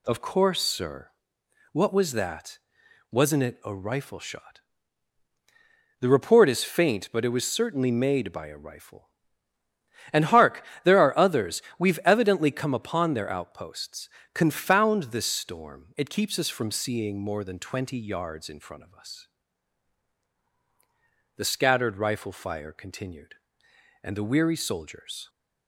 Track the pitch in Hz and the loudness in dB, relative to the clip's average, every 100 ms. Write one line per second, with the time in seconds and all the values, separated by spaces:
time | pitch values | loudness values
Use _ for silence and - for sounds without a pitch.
0 | - 117 - 185 190 175 - - 85 67 | -4 -4 -2 0 0 0 -4 -4 -8 -10
1 | - _ _ _ _ _ _ 143 196 190 | -18 _ _ _ _ _ _ -2 0 2
2 | 175 117 90 78 - - _ _ _ _ | 0 -2 -4 -8 -16 -20 _ _ _ _
3 | _ 113 143 151 123 - 107 98 98 135 | _ 0 2 2 -2 -6 -12 -10 -6 -6
4 | - 92 - - - - _ _ _ _ | -8 -14 -12 -14 -18 -20 _ _ _ _
5 | _ _ _ _ _ _ _ _ _ _ | _ _ _ _ _ _ _ _ _ _
6 | 123 135 - 233 170 - - - 170 101 | 4 4 8 8 8 4 -2 0 2 0
7 | - 117 120 120 - - 233 143 127 120 | -2 -2 0 -2 -2 -2 -2 0 0 2
8 | 135 139 101 82 78 73 76 76 - - | 2 0 -2 -10 -12 -14 -16 -18 -20 -20
9 | _ _ _ _ _ _ _ _ _ - | _ _ _ _ _ _ _ _ _ -20
10 | - 156 156 233 156 - - - 175 196 | 0 0 6 8 8 2 -18 0 6 8
11 | 147 143 190 147 90 - - - 185 160 | 6 6 4 4 -2 -6 -12 0 0 4
12 | 170 214 208 196 151 - 143 123 - 165 | 4 4 4 4 2 0 -2 -4 -2 0
13 | 170 123 95 92 85 - 82 - - - | 0 0 -4 -6 -8 -12 -12 -10 -12 -12
14 | - - _ - 165 - - 190 220 214 | -18 -20 _ 0 0 0 2 4 4 0
15 | 131 113 - - - 85 76 69 76 - | -4 -4 -4 -6 -8 -12 -14 -16 -14 -8
16 | 139 - 208 - 165 - 110 - - 117 | -6 -4 -4 -4 -6 -4 -6 -6 -6 -4
17 | 104 101 104 104 95 92 - 131 131 127 | -4 -4 -6 -6 -8 -12 -8 -6 -6 -8
18 | 104 92 87 78 - 76 - 73 - - | -8 -8 -8 -12 -14 -18 -16 -18 -20 -20
19 | - - - _ _ _ _ _ _ _ | -20 -20 -20 _ _ _ _ _ _ _
20 | _ _ _ _ _ _ _ _ _ _ | _ _ _ _ _ _ _ _ _ _
21 | _ _ _ - 104 - 135 127 120 98 | _ _ _ -6 -6 0 2 2 0 -2
22 | 107 107 101 - 92 80 76 - 95 - | -4 -4 -8 -12 -10 -10 -10 -16 -18 -12
23 | 95 80 71 - _ _ _ _ _ _ | -12 -12 -20 -20 _ _ _ _ _ _
24 | - 101 107 143 165 165 - 92 78 - | -10 -6 0 0 0 -2 -4 -6 -8 -20
25 | - - - _ _ _ | -18 -18 -18 _ _ _